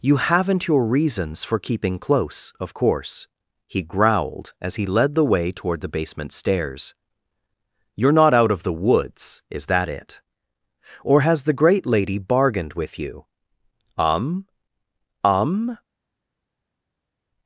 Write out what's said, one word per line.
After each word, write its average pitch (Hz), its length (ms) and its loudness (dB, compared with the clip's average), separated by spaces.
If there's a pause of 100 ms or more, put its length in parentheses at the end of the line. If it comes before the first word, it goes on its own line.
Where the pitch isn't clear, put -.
"You 139 160 2
haven't 180 500 0
your 143 160 2
reasons 113 600 -2
for 110 160 -2
keeping 95 400 -4
close, - 600 -2
of - 140 -8
course," - 560 -2 (400)
he 95 140 -4
growled 90 800 0
as 92 140 -6
he 101 100 -4
led 117 280 0
the 151 120 2
way 92 260 2
toward 85 300 -4
the 87 80 -8
basement 78 420 -6
stairs. 78 640 -4 (1000)
"You're 131 180 2
not 156 200 6
out 117 160 4
of 98 140 -2
the 92 80 -2
woods, 85 760 -2
is 78 160 -8
that 90 240 0
it? - 320 -12 (840)
Or 143 160 6
has 151 240 2
the 151 80 2
great 160 340 4
lady 101 320 0
bargained 101 560 0
with 80 240 -6
you? 71 280 -8 (720)
Um? 113 480 0 (760)
Um?" 175 560 0 (1700)